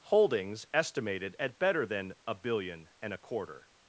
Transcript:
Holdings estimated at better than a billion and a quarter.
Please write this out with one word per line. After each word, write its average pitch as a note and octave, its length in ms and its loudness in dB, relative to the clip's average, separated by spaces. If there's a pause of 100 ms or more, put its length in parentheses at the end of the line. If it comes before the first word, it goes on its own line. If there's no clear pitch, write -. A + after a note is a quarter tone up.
Holdings A2+ 680 4
estimated G2+ 640 0
at C3+ 220 -4
better F#3 260 2
than G#2+ 300 -4 (120)
a A2 80 -4
billion F#2 540 -4 (120)
and G#2+ 120 -6
a F#2 60 -8
quarter. E2 520 -10 (180)